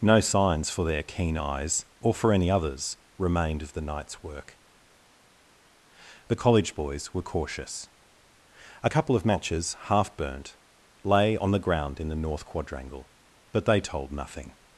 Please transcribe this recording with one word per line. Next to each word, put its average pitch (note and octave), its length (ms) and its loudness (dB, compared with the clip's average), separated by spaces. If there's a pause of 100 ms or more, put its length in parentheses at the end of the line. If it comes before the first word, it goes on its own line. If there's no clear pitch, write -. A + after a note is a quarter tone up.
No A2 160 8
signs, F#2 520 2
for F#2 120 -2
their D2+ 200 0
keen E2 340 -2
eyes, C#2+ 480 -4 (160)
or A#2 140 2
for A2+ 180 2
any F2+ 180 4
others, D#2 460 -2 (220)
remained E2+ 440 0
of D2 120 -12
the E2 80 -6
night's D2 420 -10
work: D2 340 -14 (1700)
the A2+ 60 0
college A2+ 400 4
boys D2 380 -6
were F#2 80 -2
cautious. - 680 -6 (920)
A B2 60 0
couple C#3+ 300 2
of F#2 100 0
matches, F2 500 0 (100)
half G2+ 300 2
burnt, C#2 400 -8 (460)
lay G2+ 340 4
on G2 140 0
the G2+ 80 4
ground D2+ 400 0
in D#2 120 -4
the D#2 60 -4
north D#2 280 -4
quadrangle, C2+ 680 -10 (400)
but G#2 160 -2
they G#2 140 4
told C#2+ 320 -8
nothing. C#2 420 -10 (240)